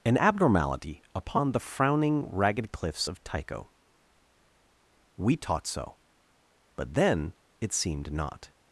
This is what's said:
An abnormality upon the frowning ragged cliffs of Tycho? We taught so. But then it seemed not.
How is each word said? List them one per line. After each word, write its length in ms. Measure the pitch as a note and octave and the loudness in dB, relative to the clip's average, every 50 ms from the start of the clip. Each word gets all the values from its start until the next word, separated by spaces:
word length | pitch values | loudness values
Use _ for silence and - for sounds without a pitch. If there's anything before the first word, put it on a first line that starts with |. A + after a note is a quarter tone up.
| _ | _
An 140 | A#2 A#2+ | 4 4
abnormality 840 | - - G#3 G#3 G3+ F#3+ C#3 G2+ F2 D2 C#2 C2+ C2+ - D#2 D2 - _ _ _ | 6 4 4 4 6 6 6 6 6 4 2 -2 -4 -6 -10 -12 -12 _ _ _
upon 380 | - - - - - C#3+ C#3 | -8 -8 -2 -2 0 0 2
the 80 | B2 B2+ | 0 -2
frowning 680 | - - - - C3+ C#3 D3 D3+ D3+ D3+ D3+ D3 C#3 - | -4 -4 -2 0 2 2 4 4 2 2 2 0 -2 -2
ragged 400 | F#2 F#2 G2 G#2 G#2 A#2+ A2 - | 0 2 2 2 2 0 -6 -6
cliffs 380 | - - - E2 - - - D2+ | -8 -6 -6 -6 -4 -4 -6 -6
of 160 | F#2 - _ | -6 -10 _
Tycho? 480 | - - D#2 C2+ - - - - - _ _ _ _ _ _ _ _ _ _ _ _ _ _ _ _ _ _ _ _ _ _ _ _ _ _ _ _ _ | -6 -6 -6 -6 -6 -10 -12 -12 -14 _ _ _ _ _ _ _ _ _ _ _ _ _ _ _ _ _ _ _ _ _ _ _ _ _ _ _ _ _
We 200 | - F#2 A2+ D#3+ | -2 0 0 0
taught 300 | D#3 - - E2+ D#2+ - | 0 0 -4 -4 -2 -4
so. 300 | - - - - - - _ _ _ _ _ _ _ _ _ _ _ _ _ _ _ _ | -6 -8 -8 -10 -10 -14 _ _ _ _ _ _ _ _ _ _ _ _ _ _ _ _
But 180 | - C#2 B1+ C#2+ | -8 -8 -4 0
then 400 | - F#3 G3 A#2+ E2 D2 F2 - _ _ _ _ _ | 0 2 2 2 0 -2 -6 -8 _ _ _ _ _
it 120 | A#2 G2+ | -8 -6
seemed 400 | - - - F#2+ D2+ C#2+ C#2+ D2 | -4 -4 -2 -4 -4 -4 -6 -6
not. 380 | D2 D2+ D#2 C2+ - - - - _ _ _ _ | -4 -4 -4 -6 -8 -14 -20 -20 _ _ _ _